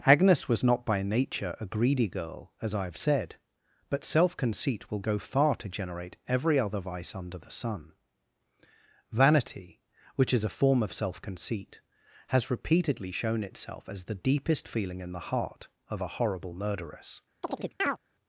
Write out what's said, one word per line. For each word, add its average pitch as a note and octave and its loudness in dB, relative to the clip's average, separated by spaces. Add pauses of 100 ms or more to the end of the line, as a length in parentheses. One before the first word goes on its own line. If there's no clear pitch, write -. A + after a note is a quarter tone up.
Agnes D#3 6
was A#2+ 4
not B2 4
by G2 0
nature G2+ -2
a G#2 -6
greedy A#2+ 2
girl, E2 -8
as G#2 -2
I G2+ 0
have F2+ -8
said; C3 0 (520)
but - -2
self F3 2
conceit A#2+ -2
will G#2+ -2
go G#2 0
far C#3 0
to - -8
generate F2+ -8 (100)
every C#3 0
other G#2 0
vice F2 -4
under F2+ -8
the - -12
sun. E2+ -4 (1160)
Vanity, A#2+ 2 (360)
which C3 4
is A2 2
a G#2 -4
form C3+ 4
of G#2 -2
self F#2+ -4
conceit, - -6 (480)
has B2+ 2
repeatedly B2+ 0
shown A2+ -2
itself F#2 -8
as F#2+ -8
the G2+ -6
deepest C#3+ 0
feeling F#2 -4
in F2+ -6
the F2+ -8
heart - -4 (200)
of G2 -4
a F2+ -6
horrible F#2 -2
murderess. F#2 -6 (1080)